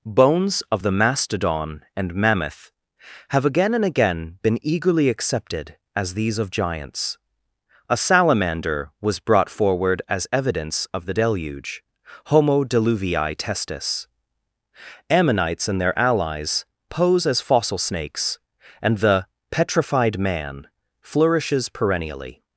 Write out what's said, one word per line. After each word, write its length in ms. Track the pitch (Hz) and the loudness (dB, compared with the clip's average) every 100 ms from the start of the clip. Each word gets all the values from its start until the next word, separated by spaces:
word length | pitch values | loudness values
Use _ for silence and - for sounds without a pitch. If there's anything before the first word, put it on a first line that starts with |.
Bones 580 | 110 101 131 170 196 - - | 0 6 6 6 0 -4 -2
of 120 | 107 | -2
the 100 | 101 | 0
Mastodon 880 | 95 113 135 - 101 92 78 78 78 _ | 2 2 0 -4 -2 -2 -2 -6 -10 _
and 200 | - 92 | -6 -4
Mammoth 580 | 87 110 101 76 - - _ _ _ - - _ | 0 2 2 -2 -8 -20 _ _ _ -20 -20 _
have 140 | 139 | 0
again 300 | 139 143 202 | 2 2 0
and 100 | 233 | 0
again 540 | 202 135 104 85 82 90 | 0 2 0 0 -8 -2
been 160 | 113 113 | -2 0
eagerly 480 | 151 165 170 165 139 | -2 -2 0 2 2
accepted 680 | 113 - 120 _ 85 73 - _ | 0 -4 -4 _ -10 -8 -18 _
as 200 | 101 92 | -6 -4
these 240 | 92 110 107 | -4 -4 -2
of 120 | 101 | -4
giants; 680 | - 90 82 67 - - - _ _ _ _ _ _ _ | -2 -4 -4 -8 -8 -10 -10 _ _ _ _ _ _ _
a 80 | 120 | -2
salamander 960 | - 185 175 117 90 82 80 76 71 _ | 2 4 6 4 2 -2 -4 -4 -6 _
was 180 | 104 95 | -4 -4
brought 300 | - 104 - | 4 4 4
forward 520 | - 101 90 92 92 - | 0 0 2 0 -2 -2
as 180 | 98 - | -6 -2
evidence 560 | 131 131 80 78 - - | -2 -2 -4 -6 -8 -6
of 100 | 92 | -8
the 100 | 87 | -4
deluge 680 | 92 113 98 78 69 - - _ _ - - - | 0 0 -2 -4 -10 -12 -14 _ _ -20 -20 2
(homo 360 | 156 147 139 | 4 6 2
diluvii 720 | 131 120 110 110 95 82 78 78 | 2 2 2 0 0 -2 -2 -4
testis); 680 | - 98 - 73 - - - _ _ _ _ _ _ - - - _ | -6 -6 -6 -8 -8 -8 -12 _ _ _ _ _ _ -20 -20 -20 _
ammonites 580 | 170 165 104 82 87 - | 2 4 2 0 -2 -2
and 140 | 95 | 0
their 160 | 90 - | 0 2
allies 680 | 127 113 80 78 76 - - _ _ | 2 2 -2 -4 -6 -6 -8 _ _
pose 360 | - 180 180 160 | 0 2 2 2
as 160 | 123 | -2
fossil 380 | - 127 - 95 | 2 2 2 -6
snakes, 580 | - 90 76 - - - _ _ - - | -4 -6 -6 -6 -8 -8 _ _ -20 -4
and 160 | 110 107 | -2 2
the 260 | 107 95 - _ _ | 4 2 0 _ _
"petrified 680 | - 170 - - 139 117 98 | -2 0 0 0 2 2 0
man" 480 | 98 85 71 69 69 _ _ _ | -2 -2 -6 -12 -18 _ _ _
flourishes 680 | - 147 160 165 - 139 120 | -4 2 4 2 0 -2 -2
perennially. 720 | - 104 90 80 69 65 - _ | -2 0 0 -4 -10 -12 -16 _